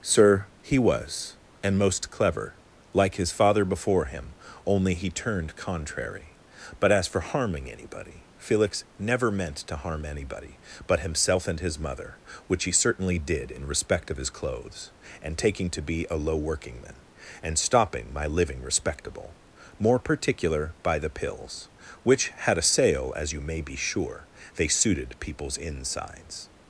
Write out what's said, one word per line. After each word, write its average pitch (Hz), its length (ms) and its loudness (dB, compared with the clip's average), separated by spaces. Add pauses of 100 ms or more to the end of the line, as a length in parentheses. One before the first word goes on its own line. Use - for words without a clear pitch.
"Sir, 101 440 8 (160)
he 135 160 2
was, - 580 0 (240)
and 98 160 2
most 98 320 2
clever, - 520 -2 (320)
like 95 220 4
his 90 180 0
father 104 320 6
before 95 400 2
him, - 280 -10 (320)
only 95 300 4
he 87 160 -4
turned 87 460 -4
contrary. 78 840 -8 (420)
But 101 120 6
as 98 160 6
for - 140 -2
harming 80 500 -4
anybody, - 640 -16
Felix 107 480 2 (140)
never 117 320 2
meant 87 260 -4
to - 180 -8
harm 78 300 -6
anybody 71 540 -10 (260)
but 90 140 4
himself 90 480 2
and 80 120 -2
his 76 200 -4
mother, - 420 -8 (240)
which 90 200 0
he 90 60 -2
certainly 92 460 2
did 73 320 -2
in 69 160 -10
respect - 460 0
of 69 60 -4
his 65 120 -6
clothes, - 640 -8 (300)
and 78 160 -6
taking 98 320 0
to 78 120 -6
be 82 280 -2
a 80 80 -2
low 80 180 0
workingman, 76 680 -6 (360)
and 80 160 -2
stopping 67 540 2
my 71 140 -4
living 76 340 0
respectable, - 800 -6 (400)
more 117 200 4
particular 80 840 0
by 82 160 2
the 76 100 -4
pills, - 600 -10 (340)
which 127 320 6
had 101 220 2
a 80 100 2
sale, 67 480 4
as 73 160 -4
you 76 80 -6
may 80 220 -4
be - 160 -8
sure - 500 -4 (300)
they 82 100 2
suited 78 520 2
people's 71 360 -6
insides. - 960 -8 (200)